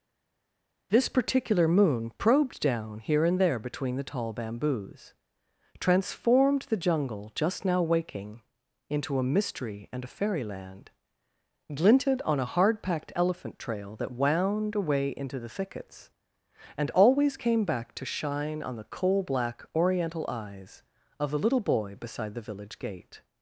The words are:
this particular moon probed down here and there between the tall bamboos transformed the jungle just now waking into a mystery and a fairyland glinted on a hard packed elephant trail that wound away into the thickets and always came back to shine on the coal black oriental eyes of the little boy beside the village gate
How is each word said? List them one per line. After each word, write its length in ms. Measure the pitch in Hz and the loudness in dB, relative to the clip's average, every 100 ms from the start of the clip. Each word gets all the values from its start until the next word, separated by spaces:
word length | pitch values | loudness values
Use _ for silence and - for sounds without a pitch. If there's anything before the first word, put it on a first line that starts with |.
| _ _ _ _ _ _ _ _ _ | _ _ _ _ _ _ _ _ _
this 160 | 226 - | 2 4
particular 600 | 262 - 262 - 180 165 | 0 2 -2 2 4 6
moon 420 | 180 196 120 113 - | 6 4 2 -2 0
probed 420 | 220 285 269 - | 4 4 2 0
down 400 | 147 117 110 107 | 0 0 -4 -8
here 240 | - 151 | 0 2
and 160 | 165 180 | 4 4
there 200 | 185 120 | 2 0
between 360 | 117 - 131 | -4 -4 -2
the 80 | 127 | -2
tall 300 | 139 135 113 | -4 -4 -4
bamboos 800 | 110 113 117 147 120 98 - - _ _ _ _ _ _ - | -4 -6 -2 -2 -2 -6 -14 -20 _ _ _ _ _ _ -4
transformed 840 | - 180 - - - 247 277 277 | 2 2 0 -4 2 4 4 2
the 120 | - | -2
jungle 560 | 202 175 160 135 104 104 | -2 2 0 0 -4 -8
just 300 | - 160 - | -2 -2 0
now 180 | 190 180 | 0 0
waking 600 | 165 165 165 - 104 110 _ _ _ _ _ | 2 0 0 -8 -10 -12 _ _ _ _ _
into 280 | 147 143 135 | -4 0 0
a 60 | |
mystery 640 | 127 160 - - 120 101 - | 2 0 -2 -6 -8 -8 -8
and 100 | 123 | -8
a 60 | 123 | -8
fairyland 840 | - 214 180 110 95 95 95 - _ _ _ _ _ _ _ - | -4 -2 -2 -4 -6 -10 -14 -20 _ _ _ _ _ _ _ -12
glinted 480 | 143 180 254 277 254 | 2 4 4 4 -2
on 180 | - 143 | 0 -2
a 80 | 123 | 0
hard 340 | - 202 220 | 2 2 2
packed 300 | - 160 - | -4 -4 -4
elephant 440 | - 180 175 110 - | -2 -2 -2 -8 -10
trail 380 | - 107 101 107 | -6 -6 -6 -6
that 160 | 120 | -6
wound 640 | 120 139 165 190 214 214 | 0 2 2 0 0 -2
away 380 | 208 165 139 139 | -2 0 0 0
into 240 | - 135 135 | -4 -6 -6
the 120 | 117 | -8
thickets 580 | - 190 - - - - _ _ _ _ _ - - | -6 -6 -8 -12 -18 -20 _ _ _ _ _ -16 -6
and 120 | 147 | -2
always 440 | - 220 269 285 - | 6 6 6 0 0
came 300 | 240 226 185 | 0 0 0
back 280 | 127 131 | -2 -4
to 120 | - 131 | -10 -8
shine 560 | - 151 143 151 156 | -6 -4 -2 -4 -6
on 140 | 139 117 | -6 -8
the 120 | 107 | -10
coal 340 | - 185 196 | -2 0 0
black 440 | 180 131 120 - - | 0 -2 -2 -6 -4
oriental 500 | 160 180 185 165 160 - | 0 2 2 -2 -4 -4
eyes 560 | 120 104 98 95 - _ _ _ _ | -4 -6 -12 -16 -20 _ _ _ _
of 120 | 147 | -2
the 60 | 147 | 0
little 220 | 156 262 | 2 2
boy 360 | 196 123 101 101 | 2 0 0 -8
beside 380 | 117 - 110 | -10 -6 -6
the 140 | 107 110 | -6 -8
village 300 | 101 104 - | -10 -10 -8
gate 420 | 120 92 - - _ _ | -8 -8 -14 -20 _ _